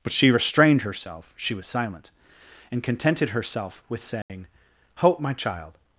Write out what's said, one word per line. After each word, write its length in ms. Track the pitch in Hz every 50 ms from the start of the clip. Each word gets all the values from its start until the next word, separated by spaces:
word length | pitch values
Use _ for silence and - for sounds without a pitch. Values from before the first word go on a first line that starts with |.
| _
But 100 | - -
she 180 | - - 131
restrained 500 | 120 117 - - - 151 151 156 147 127
herself, 440 | - 101 95 - - 95 82 82 - - _
she 180 | - - - 120
was 140 | 95 90
silent, 440 | - - 123 120 110 92 78 - - _ _ _ _ _ _ - - - - - _
and 120 | 123 123 -
contented 460 | - 120 120 - 156 165 - 156 113
herself 540 | 101 117 113 - - 117 101 92 - - _ _
with 120 | 120 113
saying, 460 | - - - 110 104 _ 95 92 92 - _ _ _ _ _ _ _ _ _
"Hope, 240 | - - 175 170 -
my 140 | 147 139 131
child! 440 | - - 113 92 87 78 78 _ _ _ _ _